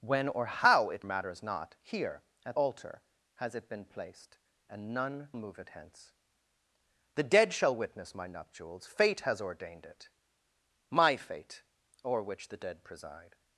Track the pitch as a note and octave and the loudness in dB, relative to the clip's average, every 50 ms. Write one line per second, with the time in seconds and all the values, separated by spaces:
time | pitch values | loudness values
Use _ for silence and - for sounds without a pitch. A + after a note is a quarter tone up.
0 | - A2+ C3+ C3+ C3+ C#3 - A#2+ A#2+ - - - - A#3+ A#3+ D3 A2 F#2+ D#2+ G#2 | 0 2 2 2 2 0 0 -2 -2 -2 -2 6 8 8 8 8 6 4 -2 -6
1 | - G2 G2 F#2+ F#2+ F#2+ F2 - - G#2+ G2 E2 E2 - - _ _ - - G#3 | -4 -2 -2 -2 -2 -4 -8 -6 -4 -4 -4 -4 -4 -8 -14 _ _ -8 -4 -2
2 | C#3+ F#2 C#2+ D2 _ _ _ _ _ B2 A#2+ D3 C#3+ C3+ - - - E2 - - | -2 -2 -4 -8 _ _ _ _ _ -4 0 2 2 2 0 -4 -12 -14 -14 -14
3 | _ _ _ _ _ _ _ - B2+ A#2 A2+ A#2 - _ A2+ G#2 G2+ - - G#2 | _ _ _ _ _ _ _ -8 -8 -6 -6 -8 -8 _ -10 -10 -10 -12 -10 -10
4 | F2+ F2 - - - _ - _ _ _ _ _ _ _ G2+ G#2 G#2 A2 A#2 B2+ | -10 -10 -12 -18 -20 _ -20 _ _ _ _ _ _ _ -12 -10 -8 -6 -4 -2
5 | C3 C3+ C#3 C#3+ D3 C#3+ C3+ A#2+ G#2+ G2+ F2+ - F2+ - - E2 D#2 D#2+ - - | -2 -4 -6 -10 -12 -12 -12 -10 -10 -10 -12 -14 -16 -16 -16 -18 -18 -18 -20 -20
6 | - - _ _ _ _ _ _ _ _ _ _ _ _ _ _ _ _ _ _ | -20 -20 _ _ _ _ _ _ _ _ _ _ _ _ _ _ _ _ _ _
7 | _ _ _ - D3+ A#2+ F#3+ G#3 A3+ F#3 - - G3 C#3+ B2+ A2+ A2 - - G#2 | _ _ _ -4 2 8 8 8 8 6 2 2 2 2 4 2 -2 -6 -6 -12
8 | F2 - - G2 F2+ F#2 F2 E2+ D#2 _ - - E2+ E2 F2 F#2 - - - - | -12 -10 -10 -10 -10 -8 -10 -12 -14 _ -14 -14 -12 -12 -12 -12 -14 -12 2 2
9 | G#3 G#3+ G3 - - C3+ A2+ F#2+ G#2 F#2 F2 - F#2 E2+ E2+ E2 D#2 E2 D#2+ _ | 2 2 2 0 -2 -2 -2 -2 -4 -8 -6 -8 -10 -12 -12 -14 -18 -20 -20 _
10 | - - _ _ _ _ _ _ _ _ _ _ _ _ _ _ _ _ C3 E3 | -20 -20 _ _ _ _ _ _ _ _ _ _ _ _ _ _ _ _ 4 6
11 | E3 D#3 C3+ A2+ - - F2+ D2+ - _ - - _ _ _ _ _ _ _ _ | 6 6 6 2 -4 -8 -10 -10 -10 _ -18 -20 _ _ _ _ _ _ _ _
12 | - B2+ B2+ A2+ G2+ G2+ G2 - - - G#2+ G2+ - F#2 F2 E2 _ - E2+ D#2+ | -2 -2 0 0 0 -4 -8 -8 -8 -14 -12 -8 -8 -8 -8 -10 _ -16 -16 -14
13 | - D2+ D2 E2 E2+ F2 - _ _ _ _ | -14 -16 -16 -16 -20 -20 -20 _ _ _ _